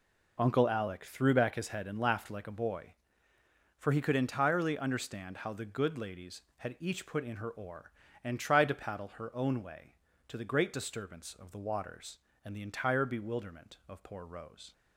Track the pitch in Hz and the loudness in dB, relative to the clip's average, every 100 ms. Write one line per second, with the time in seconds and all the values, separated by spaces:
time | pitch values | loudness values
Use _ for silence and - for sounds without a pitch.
0 | _ _ _ - 123 127 120 110 104 92 | _ _ _ 2 4 6 6 4 0 -4
1 | - - 131 127 113 117 104 107 95 104 | -12 2 6 8 6 2 -6 -6 -4 0
2 | 120 107 - 101 110 104 117 90 - _ | 2 2 -2 -10 -8 -4 -2 -4 -10 _
3 | _ _ _ _ _ _ _ _ - 143 | _ _ _ _ _ _ _ _ 2 4
4 | 147 135 127 - 139 175 160 151 131 123 | 4 2 2 4 4 4 0 0 0 -2
5 | - 101 92 95 110 104 107 101 151 151 | -4 -8 -8 -8 -8 -6 -6 0 0 0
6 | 104 90 90 - _ _ - - 170 180 | -8 -8 -12 -14 _ _ -10 -4 -4 -4
7 | - 151 123 107 113 107 92 85 - _ | -4 -4 -4 -6 -6 -8 -10 -12 -16 _
8 | - - 123 123 - 147 143 - - 104 | -20 -10 -4 -4 6 8 8 2 -4 -6
9 | 101 - 113 123 135 127 92 78 - _ | -8 -10 -8 0 0 0 -4 -12 -16 _
10 | _ _ - 110 104 139 190 135 - 117 | _ _ -12 -8 2 2 2 -2 -6 -6
11 | 95 85 - - 92 104 101 107 92 85 | -8 -12 -16 -16 -12 -8 -2 -2 -4 -10
12 | - - _ _ 104 104 104 - 127 131 | -16 -18 _ _ -10 -8 -8 -2 2 2
13 | 131 120 107 120 101 82 - - - 95 | 2 -2 -2 -4 -6 -14 -20 -20 -18 -16
14 | - 98 87 87 78 - - _ _ | -12 -12 -10 -12 -14 -16 -20 _ _